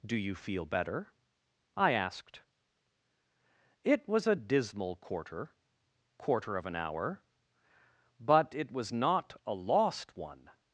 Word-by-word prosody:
"Do 115 +1 -3
you 100 -3 -2
feel 90 -1 -5
better?" 75 - -3 0.6
I - - +6
asked. - - -2 1.4
"It 285 +4 +4
was 220 +1 +2
a 215 -2 +6
dismal 105 - -1
quarter - - -9 0.6
quarter 105 - 0
of 95 0 -4
an 90 -2 -6
hour. 80 -1 -4 1.0
But 155 +6 +5
it 155 -4 -4
was 120 -3 -5
not 165 +10 +2
a - - -2
lost 90 -2 +1
one." 65 -2 -13
105 Hz, 125 wpm, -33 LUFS, 90-145 Hz, 1.4 s, I